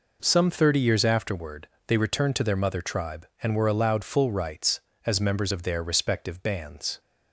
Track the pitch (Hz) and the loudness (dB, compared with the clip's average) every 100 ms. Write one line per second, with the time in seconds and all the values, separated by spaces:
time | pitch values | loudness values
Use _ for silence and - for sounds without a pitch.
0 | _ _ - 175 175 - 151 143 120 110 | _ _ 0 2 2 4 4 4 4 4
1 | 113 113 - 92 80 76 - _ - 113 | 4 2 0 -6 -6 -12 -18 _ 0 0
2 | 107 - 139 131 107 98 98 92 - 95 | 2 0 -2 0 0 0 0 -2 -4 -6
3 | 82 80 - _ 113 107 110 104 113 110 | -6 -10 -16 _ -2 0 2 2 2 0
4 | - 143 131 98 80 78 - - _ _ | 0 0 2 0 -4 -2 -4 -4 _ _
5 | - 98 101 98 98 95 90 85 82 82 | -2 0 2 2 0 -2 -2 -2 0 0
6 | - 92 - 87 110 95 76 73 - - | 0 -2 -4 -4 -4 -4 -8 -10 -10 -10
7 | _ _ _ | _ _ _